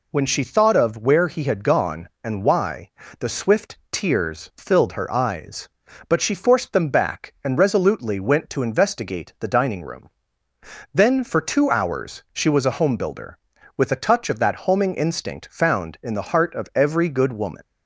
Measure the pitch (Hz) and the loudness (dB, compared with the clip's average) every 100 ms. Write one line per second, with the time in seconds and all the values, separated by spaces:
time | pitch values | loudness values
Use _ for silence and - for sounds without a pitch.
0 | _ 147 135 - 131 - 220 185 117 110 | _ -2 0 -2 0 2 4 4 2 0
1 | 113 156 175 - 135 101 120 156 90 78 | 2 4 2 -2 -4 -2 0 2 0 -6
2 | - _ 113 104 110 170 92 67 - _ | -12 _ -8 0 2 2 0 -6 -14 _
3 | - - 120 - - 214 - - _ - | -20 -8 -8 -4 0 0 0 -20 _ -6
4 | 190 113 82 80 - - - 185 107 - | -2 0 -2 -6 -16 -20 0 2 2 -2
5 | 92 120 123 87 - - - _ _ - | -4 -2 -2 -6 -12 -16 -16 _ _ -20
6 | - 165 - 196 240 247 - 185 156 127 | -2 -2 0 -2 2 2 2 0 2 0
7 | 92 - - _ 139 131 196 202 185 220 | 0 -6 -16 _ -4 2 4 4 2 0
8 | 120 98 98 147 - 143 117 117 196 - | -4 -4 0 0 0 -4 -2 2 0 0
9 | 101 90 - _ 104 120 135 95 71 64 | -6 -6 -8 _ 0 0 0 -4 -10 -14
10 | 55 _ _ _ _ _ - - - 147 | -20 _ _ _ _ _ -20 -20 -4 2
11 | 220 269 240 160 - - 285 117 90 71 | 4 2 0 -2 0 0 2 2 0 -4
12 | - - _ - 160 143 127 - 156 110 | -8 -16 _ -2 2 2 2 0 0 0
13 | 85 - 50 - _ _ - - 131 127 | -4 -8 -14 -18 _ _ -16 -2 0 0
14 | - 233 - 110 110 98 - 190 196 - | 2 0 0 0 0 0 -2 0 0 -2
15 | 160 160 101 71 - - 165 110 82 - | -2 -2 -8 -10 -16 -2 0 0 -4 -10
16 | 123 104 98 165 165 - 101 - 147 160 | -6 -6 -2 0 0 -4 -4 0 2 2
17 | 170 131 131 107 101 - _ _ | 0 0 0 0 -6 -6 _ _